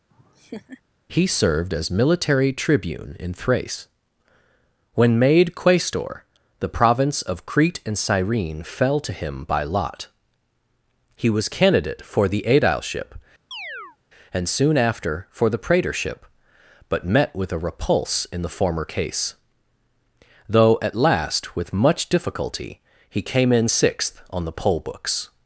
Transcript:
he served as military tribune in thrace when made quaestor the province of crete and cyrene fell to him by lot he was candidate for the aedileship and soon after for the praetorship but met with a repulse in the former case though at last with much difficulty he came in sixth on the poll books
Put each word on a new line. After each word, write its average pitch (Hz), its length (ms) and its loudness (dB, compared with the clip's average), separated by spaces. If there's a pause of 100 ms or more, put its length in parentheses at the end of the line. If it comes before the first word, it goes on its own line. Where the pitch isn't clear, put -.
(1120)
he 180 160 2
served 87 460 0
as 82 180 -4
military 135 600 2
tribune 92 680 -2
in 87 140 -6
thrace - 560 -4 (1040)
when 117 240 4
made 160 360 4
quaestor - 680 0 (400)
the 98 80 -2
province 120 520 2
of - 240 -6
crete 165 400 2
and 107 140 -4
cyrene 92 640 -2
fell 139 380 0
to - 100 -10
him 71 320 -8
by 76 220 -2
lot 85 420 -4 (1080)
he 120 120 0
was 107 200 -2
candidate 123 520 2
for 101 260 0
the 101 180 -2
aedileship 117 680 0 (1160)
and 90 160 -2
soon 147 300 2
after 92 520 0
for 113 200 2
the 110 80 -2
praetorship - 680 -2 (640)
but - 160 -2
met 117 300 2
with 92 180 -4
a 85 60 -4
repulse - 720 -2
in 87 80 -6
the 85 160 -6
former 82 300 0
case - 480 -6 (1120)
though 110 320 6
at 107 140 -4
last 107 600 0
with - 200 -6
much 135 340 2
difficulty - 720 -4 (300)
he 104 100 -2
came 127 320 2
in 117 160 4
sixth - 640 -2
on 87 140 -4
the 80 140 -8
poll 92 200 0
books - 540 -8 (140)